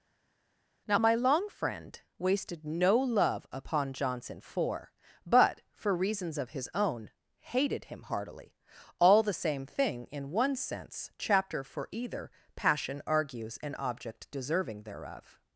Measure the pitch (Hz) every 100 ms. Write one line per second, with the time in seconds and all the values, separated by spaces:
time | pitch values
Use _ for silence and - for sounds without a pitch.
0 | _ _ _ _ _ _ _ _ - 208
1 | 226 233 254 311 415 - 139 92 82 -
2 | _ _ 185 196 - 165 151 165 180 226
3 | 269 220 156 107 - 135 - 151 139 131
4 | 135 123 - 90 - - 143 90 - _
5 | - - 170 240 156 - _ _ 214 175
6 | 196 214 175 143 127 135 123 180 196 120
7 | 107 _ _ _ - 254 285 123 - 98
8 | 113 110 104 73 - _ _ - - _
9 | 175 208 208 180 165 139 135 - 254 123
10 | 123 147 139 175 269 269 - 101 71 -
11 | - _ - 196 - 151 139 - - 220
12 | 240 117 85 _ _ - 190 147 - 143
13 | - 156 147 120 113 - 147 - 131 120
14 | 117 - - 139 127 170 151 104 107 80
15 | 76 85 - - _